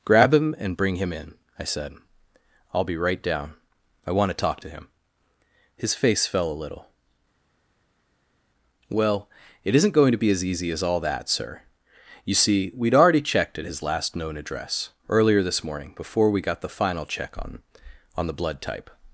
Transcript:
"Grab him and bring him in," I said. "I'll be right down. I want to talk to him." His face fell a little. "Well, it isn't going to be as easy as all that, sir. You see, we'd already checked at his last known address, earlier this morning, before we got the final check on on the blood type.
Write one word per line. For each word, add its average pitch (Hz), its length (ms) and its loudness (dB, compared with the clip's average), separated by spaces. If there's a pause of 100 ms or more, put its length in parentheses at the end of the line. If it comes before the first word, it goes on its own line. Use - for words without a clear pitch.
"Grab 123 300 6
him 156 240 2
and 92 200 -4
bring 95 180 0
him 90 180 -4
in," 76 220 -12 (240)
I 82 40 -8
said. 73 300 -8 (800)
"I'll 90 100 0
be 85 140 -4
right 90 240 -2
down. 78 320 -4 (540)
I 87 40 -4
want 95 200 2
to - 20 -6
talk 80 260 -2
to 80 100 -16
him." - 200 -16 (840)
His - 180 -4
face 113 320 0
fell 87 260 -2
a 76 120 -8
little. - 280 -14 (2000)
"Well, 104 400 0 (320)
it 104 120 0
isn't 170 180 6
going 143 200 6
to 107 60 2
be 110 100 2
as 92 160 2
easy 87 260 -2
as 82 120 -4
all 87 180 0
that, 73 280 -4
sir. - 340 -6 (640)
You 98 80 0
see, 98 400 2
we'd 120 200 0
already 156 280 6
checked - 360 0
at 76 60 -8
his 73 180 -10
last 80 340 -4
known 80 200 -6
address, - 540 -8 (180)
earlier 90 340 4
this 90 220 -2
morning, 76 320 -8
before 110 340 0
we 101 100 0
got 87 200 -4
the - 80 -8
final 87 380 -2
check - 320 -8
on - 240 -10 (540)
on 85 100 -2
the 80 60 -4
blood 76 280 -4
type. - 300 -10 (240)